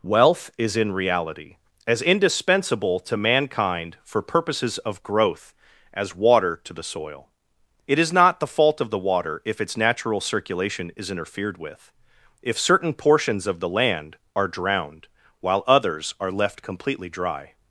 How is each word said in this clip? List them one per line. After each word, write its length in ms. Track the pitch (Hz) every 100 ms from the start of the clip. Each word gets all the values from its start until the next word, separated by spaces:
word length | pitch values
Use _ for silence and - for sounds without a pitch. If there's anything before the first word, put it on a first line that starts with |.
Wealth 460 | 95 107 135 175 - -
is 180 | 113
in 180 | 110 107
reality 640 | 95 92 90 80 78 78 _ _ _
as 160 | - 117
indispensable 1000 | 170 196 190 - - 190 190 110 95 90
to 140 | -
mankind 840 | 107 107 127 139 - 98 87 82 -
for 200 | - -
purposes 560 | - 170 165 147 123 -
of 240 | 113 98
growth 500 | - 104 107 92 - _ _ _ _
as 220 | - 101
water 440 | 87 110 120 90 82
to 100 | -
the 80 | 82
soil. 460 | - 82 76 69 _ _ _ _ _ _
It 140 | - 139
is 120 | 165
not 280 | 180 180 175
the 80 | 147
fault 340 | - 151 151
of 80 | 120
the 80 | 104
water 460 | 95 90 85 78
if 160 | 110 107
its 160 | 104 -
natural 420 | 110 120 113 104
circulation 720 | - 107 - 90 101 - 85
is 160 | - 95
interfered 480 | 90 - - 101 87
with, 320 | 78 - _ _ _ _ _ _
if 160 | 123 -
certain 360 | - 185 165
portions 520 | 135 147 151 - 104
of 140 | 101 85
the 100 | 87
land 460 | 95 123 82 78 - _
are 120 | 101 95
drowned 580 | 90 92 98 73 78 _ _ _ _
while 240 | 90 98 127
others 480 | 135 104 78 - -
are 120 | 95
left 320 | 98 101 -
completely 460 | - 92 - 131 90
dry. 420 | 90 90 73 69 _ _